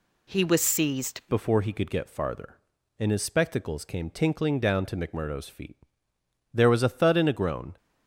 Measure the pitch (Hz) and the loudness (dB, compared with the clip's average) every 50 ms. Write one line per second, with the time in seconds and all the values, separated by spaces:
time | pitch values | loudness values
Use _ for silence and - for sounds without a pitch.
0 | _ _ _ _ _ _ - 196 185 165 175 160 - - - - 160 147 135 131 | _ _ _ _ _ _ -2 -2 2 2 2 2 2 0 0 0 0 0 0 -4
1 | 127 - - - _ _ 127 110 - - 113 107 98 107 104 - 98 - - 87 | -6 -8 -10 -12 _ _ -2 0 2 2 2 2 2 0 -4 -4 -4 -2 -2 -6
2 | - - - - 76 65 58 50 - - - _ _ _ _ _ _ _ _ _ | -6 -6 -6 -6 -4 -4 -4 -8 -12 -18 -20 _ _ _ _ _ _ _ _ _
3 | 110 104 104 98 - - _ 160 165 - - 117 - - 78 76 - - - 90 | 0 0 0 0 -2 0 _ 0 0 0 -2 -6 -4 -4 -8 -8 -8 -8 -6 -6
4 | 85 82 _ - 160 156 151 - 156 151 143 135 113 104 98 95 95 - - 92 | -6 -6 _ 0 0 0 0 0 -2 -2 0 2 2 2 2 0 -2 -2 -4 -6
5 | 85 - - 82 78 73 73 71 - - - - - - - _ _ _ _ _ | -6 -6 -6 -6 -6 -6 -6 -8 -10 -12 -16 -16 -16 -16 -18 _ _ _ _ _
6 | _ _ _ _ _ _ _ _ _ _ - 113 120 120 120 113 127 120 - - | _ _ _ _ _ _ _ _ _ _ 2 4 6 6 6 4 2 0 2 2
7 | 170 165 165 170 165 151 120 - 98 85 73 62 62 73 90 _ _ _ _ _ | 4 4 4 4 2 2 0 0 -2 -2 -2 -4 -8 -12 -16 _ _ _ _ _
8 | _ | _